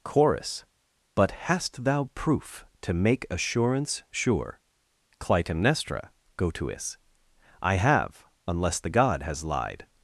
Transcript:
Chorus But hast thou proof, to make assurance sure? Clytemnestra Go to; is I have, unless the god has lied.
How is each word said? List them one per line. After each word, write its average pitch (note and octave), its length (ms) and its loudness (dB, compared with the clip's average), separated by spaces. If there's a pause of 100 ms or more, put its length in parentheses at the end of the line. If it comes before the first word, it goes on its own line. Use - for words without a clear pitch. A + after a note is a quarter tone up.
Chorus - 600 0 (500)
But G2 160 6
hast - 520 -4
thou C#3 320 0
proof, - 500 -2 (160)
to - 120 -4
make G#2 360 2
assurance B2 840 -2
sure? - 480 0 (600)
Clytemnestra F2 880 0 (280)
Go F2+ 140 2
to; D2 180 -6
is - 280 -10 (640)
I F#2+ 140 2
have, A2 500 2 (220)
unless F2 320 0
the F2+ 100 -6
god G#2 360 2
has D2+ 200 -6
lied. B1 420 -4 (180)